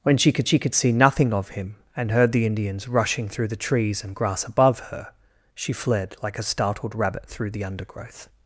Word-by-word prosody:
When 140 0 +5
she 150 +4 +6
could 140 -3 -1
she 155 - +4
could 140 -4 -2
see 125 - +5
nothing 135 +1 +5
of 100 -1 -3
him, 100 +1 -9 0.2
and 120 -3 -4
heard 120 0 +4
the 120 -3 +2
Indians 105 -1 -3
rushing 115 -2 0
through 115 +3 -3
the 110 +1 -8
trees 110 -5 0
and 95 -2 -11
grass 95 -5 -2
above 130 +2 +4
her - - -11 0.5
she - - -4
fled 100 -6 -2
like 105 -2 -6
a 115 - -5
startled 105 0 -2
rabbit 105 -4 -3
through 110 -3 -7
the 105 0 -7
undergrowth. 95 0 -12
110 Hz, 215 wpm, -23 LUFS, 100-125 Hz, 0.5 s, she